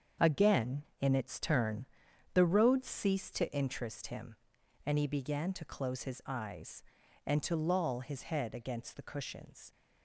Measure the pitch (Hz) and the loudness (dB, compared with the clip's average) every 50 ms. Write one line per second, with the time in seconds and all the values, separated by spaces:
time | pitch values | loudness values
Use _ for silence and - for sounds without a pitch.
0 | _ _ _ - 151 165 143 - 202 214 208 135 110 123 131 143 - _ _ _ | _ _ _ 2 4 4 6 6 6 6 6 4 2 0 -4 -6 -8 _ _ _
1 | 139 135 135 135 127 - - - - - 156 127 113 110 107 107 131 _ _ _ | 2 4 4 2 0 -4 -8 -8 0 2 2 4 4 2 0 -4 -8 _ _ _
2 | _ _ _ _ _ _ - 185 180 165 175 208 220 247 262 262 - - - - | _ _ _ _ _ _ 4 4 6 6 6 6 6 6 6 4 0 -6 -10 -2
3 | - 202 190 190 - - - - 185 - - 143 139 127 - - 120 110 - - | 0 0 0 0 -2 -8 -4 -2 -2 -2 0 -2 -2 -2 -2 -4 -6 -6 -6 -10
4 | - - - 110 104 - 107 _ _ _ _ _ _ _ _ _ - 151 147 147 | -10 -10 -8 -8 -10 -12 -14 _ _ _ _ _ _ _ _ _ -2 0 2 2
5 | 147 143 147 143 127 151 147 143 160 185 185 - 151 - - - 139 127 127 - | 2 0 -2 -4 -2 -2 -4 -2 -2 -4 -4 -6 -10 -12 -6 -4 -2 -2 -2 -4
6 | - 135 127 - _ - 135 123 110 104 95 82 - - - - - - _ _ | -6 -8 -8 -8 _ -6 -6 -6 -6 -6 -8 -10 -12 -14 -16 -18 -20 -20 _ _
7 | _ _ _ _ _ - 143 151 - - 175 160 156 165 180 190 175 143 123 123 | _ _ _ _ _ -2 -2 0 0 -2 -2 0 0 0 0 2 0 0 -2 -4
8 | 127 - 143 131 - - 165 151 123 110 107 120 113 131 120 117 - - - - | -6 -8 -10 -10 -6 -4 -4 -2 -2 -4 -6 -8 -6 -6 -6 -6 -8 -10 -14 -14
9 | - - - 143 131 - - - - - - - - - _ _ _ _ _ _ | -14 -10 -8 -8 -8 -8 -12 -12 -16 -16 -18 -20 -20 -20 _ _ _ _ _ _